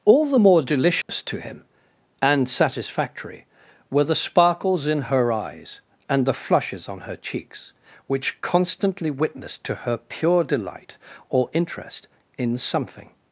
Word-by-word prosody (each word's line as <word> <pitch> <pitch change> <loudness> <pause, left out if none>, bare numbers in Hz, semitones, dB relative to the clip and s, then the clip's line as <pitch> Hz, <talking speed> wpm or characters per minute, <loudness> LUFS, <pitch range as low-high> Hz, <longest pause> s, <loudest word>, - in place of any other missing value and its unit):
All 285 +7 +6
the 260 - +5
more 190 -7 +8
delicious 150 +5 +1
to - - -6
him, - - -13 0.6
and 135 -2 +4
satisfactory, 125 - -2 0.4
were 145 +2 +3
the 160 +2 0
sparkles 175 -2 +3
in 150 -1 +1
her 130 -3 +1
eyes 110 -2 -6 0.3
and 135 -1 +2
the 135 - +2
flushes - - -1
on - - -9
her - - -10
cheeks, - - -10 0.3
which 135 0 -3
constantly 180 -1 0
witnessed 150 +2 -4
to - - -3
her 120 -1 -3
pure 170 +8 +1
delight 115 - -5 0.3
or 130 -1 +1
interest 165 +1 -4 0.3
in 120 0 -1
something. 125 - -4
150 Hz, 140 wpm, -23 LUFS, 130-175 Hz, 0.6 s, more